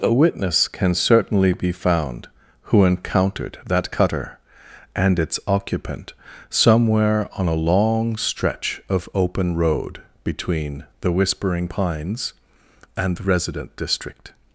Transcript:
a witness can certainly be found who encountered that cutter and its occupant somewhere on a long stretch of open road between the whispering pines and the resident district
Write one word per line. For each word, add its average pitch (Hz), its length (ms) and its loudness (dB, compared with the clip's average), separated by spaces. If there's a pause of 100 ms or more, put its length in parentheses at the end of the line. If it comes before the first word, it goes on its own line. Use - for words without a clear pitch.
a 104 80 2
witness 120 560 2
can 90 280 0
certainly 98 580 4
be 90 180 -2
found 78 560 -2 (360)
who 101 220 4
encountered 90 800 0
that 90 240 -2
cutter 80 480 -2 (580)
and 92 240 2
its - 260 -2
occupant - 680 -4 (340)
somewhere 110 800 4 (100)
on 92 100 0
a 82 60 2
long 107 600 2
stretch - 720 -4
of 92 260 -2
open 90 420 0
road 78 440 0 (240)
between 76 640 -4 (160)
the 90 100 0
whispering 90 560 0
pines 87 680 -4 (600)
and 92 220 -2
the - 60 -10
resident 87 540 -2
district - 580 -8 (200)